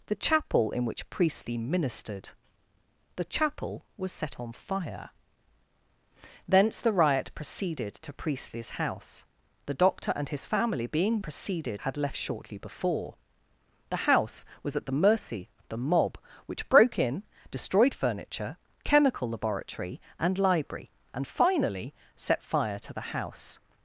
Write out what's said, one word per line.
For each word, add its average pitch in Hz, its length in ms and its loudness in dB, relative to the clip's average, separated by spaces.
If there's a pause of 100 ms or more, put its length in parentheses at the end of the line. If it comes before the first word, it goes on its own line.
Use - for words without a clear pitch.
the 208 80 0
chapel 156 560 2
in 123 140 -2
which - 240 -6
Priestley 151 480 0
ministered. 120 720 0 (840)
The - 80 -4
chapel 147 640 -4 (120)
was 185 140 -2
set - 280 -2
on 117 120 -8
fire. 156 580 -8 (1400)
Thence 196 340 6
the 226 100 2
riot 151 440 2
proceeded 151 600 0
to - 180 -10
Priestley's - 580 -4
house. - 540 -4 (420)
The 143 60 -2
doctor - 420 2
and 143 140 -4
his 143 160 0
family, 208 420 -2
being 202 360 0
proceeded, 147 600 0
had 135 160 -4
left 143 180 -2
shortly - 420 -6
before. 113 580 -4 (760)
The - 180 -4
house 180 380 2 (180)
was 143 120 2
at - 100 -2
the 135 60 -6
mercy 160 500 2 (180)
of - 100 -20
the 113 80 -6
mob, 135 400 2 (280)
which - 240 -8
broke 240 280 6
in, 139 260 0 (280)
destroyed 240 420 4
furniture, 110 640 -4 (260)
chemical 285 460 4
laboratory 107 680 -4 (200)
and 180 200 0
library, 175 520 0 (220)
and 135 140 -4
finally 143 680 0 (220)
set - 280 0
fire 107 360 0
to - 140 -6
the - 180 -8
house. - 480 -4 (240)